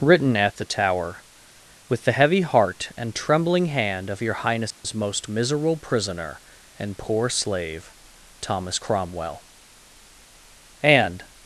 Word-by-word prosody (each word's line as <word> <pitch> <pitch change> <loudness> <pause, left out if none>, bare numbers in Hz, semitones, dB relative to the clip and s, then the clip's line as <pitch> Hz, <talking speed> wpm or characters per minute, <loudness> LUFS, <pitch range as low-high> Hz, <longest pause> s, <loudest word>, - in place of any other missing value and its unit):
Written 140 -4 +6
at 100 -1 +2
the - - -6
Tower, 90 -2 -1 0.7
with - - -3
the - - +5
heavy 145 +8 +5
heart 175 -4 +2
and 115 -2 -7
trembling 170 +8 +2
hand 105 - -2
of 100 +1 -7
your 110 -2 -2
highness's 115 -1 -3
most 105 -2 -3
miserable 145 +9 0
prisoner 100 - -4 0.4
and 100 -1 -8
poor 110 +3 -1
slave, 85 -9 -3 0.5
Thomas 90 -1 -3
Cromwell." 85 -3 -4 1.4
And 90 +1 +6
110 Hz, 120 wpm, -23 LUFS, 95-140 Hz, 1.4 s, Written